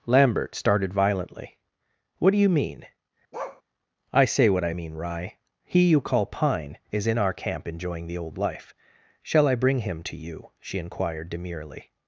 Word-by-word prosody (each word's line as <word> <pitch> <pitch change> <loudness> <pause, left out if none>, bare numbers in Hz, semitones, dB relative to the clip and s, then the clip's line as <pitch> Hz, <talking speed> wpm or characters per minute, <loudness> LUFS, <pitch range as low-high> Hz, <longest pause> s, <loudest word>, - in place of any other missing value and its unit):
Lambert 130 -1 +4
started 100 -2 +1
violently. 100 -2 -1 0.6
"What 190 - +7
do 205 - +1
you 200 0 +6
mean?" 160 -7 0 1.3
"I - - +7
say - - +4
what 95 -1 +2
I 85 -1 -1
mean, 85 -2 -7
rye. 85 +2 -6 0.3
He 180 0 +4
you 155 -4 +6
call - - +1
Pine 75 -2 -2
is 105 0 -2
in 115 +1 +2
our 95 -2 +2
camp - - -6
enjoying 85 0 -6
the 85 +1 -5
old 80 -3 -8
life. - - -4 0.5
Shall 150 -2 +4
I 130 - +3
bring 130 +1 +2
him 90 -7 -5
to - - -6
you?" 80 0 -11
she 95 - -5
inquired 85 -2 -5
demurely. 85 -4 -9
90 Hz, 170 wpm, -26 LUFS, 85-120 Hz, 1.3 s, What